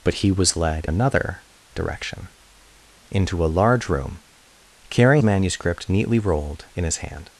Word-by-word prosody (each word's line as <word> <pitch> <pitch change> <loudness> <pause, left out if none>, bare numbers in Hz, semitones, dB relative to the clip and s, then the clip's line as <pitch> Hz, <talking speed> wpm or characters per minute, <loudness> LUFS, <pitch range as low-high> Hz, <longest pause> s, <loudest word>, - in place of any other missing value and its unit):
But - - +1
he 100 - +2
was 90 -2 +3
led 80 -2 -2
another 120 - 0 0.3
direction - - -7 0.8
into 90 -3 -1
a - - +3
large 105 +9 +2
room, 70 -1 -4 0.7
carrying 130 +5 +6
manuscript 95 -4 0
neatly 110 +4 +2
rolled 75 -9 -3
in 90 - -4
his 80 - -1
hand. - - -13
95 Hz, 140 wpm, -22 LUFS, 85-110 Hz, 0.8 s, carrying